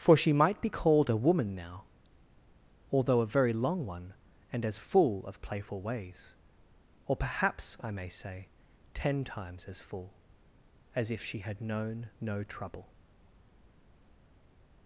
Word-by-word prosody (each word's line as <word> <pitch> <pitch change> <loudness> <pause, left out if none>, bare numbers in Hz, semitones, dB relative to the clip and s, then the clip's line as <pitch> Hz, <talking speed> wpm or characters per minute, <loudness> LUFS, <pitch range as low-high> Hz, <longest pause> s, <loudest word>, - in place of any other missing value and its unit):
For 165 -3 +10
she 155 +1 +5
might 155 +10 +5
be 225 - 0
called 150 -8 +5
a 110 - +4
woman 130 - +3
now; 90 +1 -12 1.0
although 130 -2 +4
a 115 - +3
very 120 +2 +4
long 135 +8 0
one, 90 0 -10 0.4
and 120 -1 -4
as 110 -1 -1
full 110 - +3
of 95 - -12
playful 100 -1 -7
ways, 105 -5 -7 0.7
or - - +1
perhaps - - 0
I 115 - -7
may 95 -3 -7
say 95 +1 -8 0.4
ten 140 -1 0
times 90 -7 -9
as 95 -1 -8
full, 95 -1 -12 0.7
as 120 -2 0
if 110 -2 -4
she 115 - -4
had 105 +2 -8
known 110 +1 -5
no 105 -2 -4
trouble. - - -12
110 Hz, 140 wpm, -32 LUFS, 95-130 Hz, 1.0 s, For